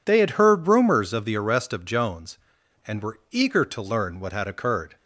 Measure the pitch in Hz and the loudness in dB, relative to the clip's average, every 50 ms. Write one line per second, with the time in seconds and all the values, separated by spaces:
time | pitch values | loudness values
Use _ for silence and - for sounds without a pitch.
0 | _ - 208 226 208 156 - - 208 214 208 185 160 185 214 247 247 226 160 110 | _ 2 2 2 2 2 2 4 6 6 6 4 4 4 4 4 6 4 4 2
1 | 101 92 117 113 104 113 107 104 104 107 117 127 - - - 90 87 87 113 120 | 2 0 -4 -4 -4 -2 -4 -2 0 0 0 0 -2 -4 -8 -8 -6 -2 -2 0
2 | 120 107 87 82 82 - - _ _ _ _ _ _ _ _ _ _ - 107 104 | 0 -2 -4 -8 -14 -18 -20 _ _ _ _ _ _ _ _ _ _ -10 -8 -6
3 | 101 107 - _ _ _ - 240 262 262 - 190 139 - - 120 101 95 113 113 | -8 -8 -10 _ _ _ -2 0 0 2 2 0 0 0 -4 -10 -6 -4 -2 -2
4 | 101 90 87 92 95 92 92 104 98 98 92 - - 123 117 90 78 - - _ | -2 -4 -6 -8 -8 -6 -6 -6 -6 -6 -8 -4 -4 -2 -2 -2 -6 -10 -18 _
5 | _ | _